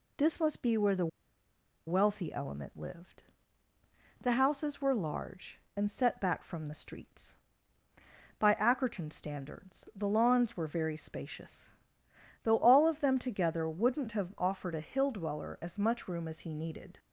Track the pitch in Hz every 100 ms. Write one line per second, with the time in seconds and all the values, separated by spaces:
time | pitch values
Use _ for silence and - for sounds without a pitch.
0 | _ - 302 - 311 - 240 220 202 185
1 | 165 _ _ _ _ _ _ _ - 180
2 | 208 - 160 - 139 143 143 156 147 165
3 | 180 - _ _ _ _ _ _ _ _
4 | _ _ 247 240 269 294 294 - 269 240
5 | 160 147 135 - - - _ - 208 -
6 | 247 - 185 160 - 165 151 156 - -
7 | - - - - _ _ _ _ _ -
8 | - - - _ 208 - 214 247 247 -
9 | 156 - 151 147 135 - - - - 190
10 | 202 214 240 247 240 - 160 165 160 156
11 | - 139 143 - - - - _ _ _
12 | _ - - - 226 220 - 269 320 302
13 | 269 262 262 196 170 160 160 160 240 277
14 | 247 220 180 - 180 190 185 160 156 269
15 | 277 220 160 151 156 156 170 - 208 240
16 | - 170 165 160 160 156 165 156 165 -
17 | _